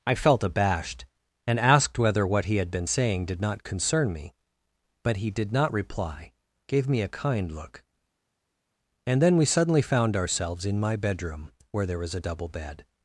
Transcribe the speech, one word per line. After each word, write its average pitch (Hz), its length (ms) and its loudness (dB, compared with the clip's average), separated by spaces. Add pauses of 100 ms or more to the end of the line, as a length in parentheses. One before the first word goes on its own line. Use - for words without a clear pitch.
I 127 80 2
felt 135 280 4
abashed 95 640 0 (400)
and 117 140 0
asked 135 400 4
whether 107 260 4
what 98 200 2
he 104 120 0
had 87 140 0
been 90 160 -4
saying 101 400 0
did 90 160 -6
not 104 220 -4
concern 107 500 -2
me; 78 200 -12 (720)
but 113 140 0
he 107 120 -4
did 101 220 -4
not 135 220 0
reply, 82 600 -6 (340)
gave 135 200 0
me 127 140 2
a 98 60 -2
kind 101 440 -4
look, 76 320 -14 (1200)
and 131 160 2
then 175 160 6
we 156 80 6
suddenly 165 360 2
found 117 340 0
ourselves 90 500 -4
in 101 140 0
my 107 160 0
bedroom 87 560 -6 (200)
where 101 140 -2
there 87 120 -4
was 85 160 -6
a 92 60 -4
double 85 300 -6
bed. 78 380 -10 (180)